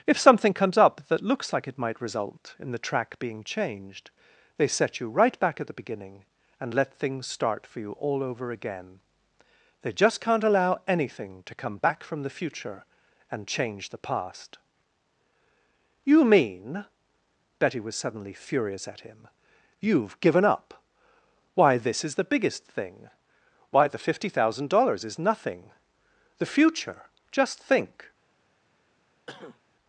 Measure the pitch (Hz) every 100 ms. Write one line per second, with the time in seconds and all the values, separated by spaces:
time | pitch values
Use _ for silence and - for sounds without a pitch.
0 | - 277 269 233 214 185 190 214 175 -
1 | - 165 196 269 - 135 139 131 120 110
2 | 117 107 101 - - - 143 117 - 139
3 | 113 - 123 110 104 - 185 101 98 95
4 | - _ _ _ _ - 143 - 143 -
5 | 117 127 247 - 185 - 151 - 104 107
6 | 98 98 _ _ _ _ 120 120 135 _
7 | 139 135 123 - 120 104 - 123 104 -
8 | 147 139 135 120 123 113 117 95 92 92
9 | _ _ _ _ _ _ _ _ 127 95
10 | 214 - 226 226 214 202 180 180 - 180
11 | 131 - 101 95 - 120 123 101 160 156
12 | - 156 139 - 160 - 117 95 _ _
13 | _ _ _ 113 101 - 120 101 - 120
14 | - 123 90 - - - _ _ _ _
15 | _ _ _ _ _ _ _ _ _ _
16 | - 302 247 202 113 92 104 185 202 _
17 | _ _ _ _ _ _ 151 127 110 -
18 | 131 110 98 95 - 139 107 98 - 98
19 | - 110 113 _ _ _ _ _ 208 175
20 | 104 - 170 180 202 - _ - _ _
21 | _ _ _ _ _ - 151 123 117 -
22 | 160 135 180 285 175 - _ - 92 104
23 | 110 _ _ _ _ _ _ 143 147 123
24 | - 156 202 139 113 110 139 190 254 101
25 | 110 131 180 220 - 90 90 _ _ _
26 | _ _ _ _ 170 - 320 320 - 90
27 | - _ _ - 262 - - 254 104 -
28 | - _ _ _ _ _ _ _ _ _
29 | _ _ - - 156 - _ _